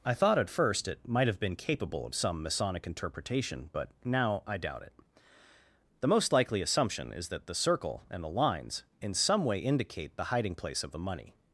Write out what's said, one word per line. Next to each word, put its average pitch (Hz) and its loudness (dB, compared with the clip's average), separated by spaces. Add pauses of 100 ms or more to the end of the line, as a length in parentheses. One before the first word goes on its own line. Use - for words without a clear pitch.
I 123 2
thought 202 6
at 98 2
first 127 2
it - -8
might 123 4
have 104 2
been 92 0
capable 78 -4
of 60 -8
some 85 0
masonic 87 -2
interpretation, 87 -4
but 76 -4 (140)
now 123 0
I 104 -4
doubt 76 -6
it. - -16 (1040)
The - 0
most 202 4
likely 120 4
assumption 82 0
is 85 -8
that 87 -6
the 87 -8
circle 85 0
and 90 -6
the 80 -6
lines 85 -2 (160)
in 101 -6
some 196 2
way 104 2
indicate 117 -2
the 90 -4
hiding 107 0
place - -6
of 76 -10
the 78 -8
money." 87 -6 (180)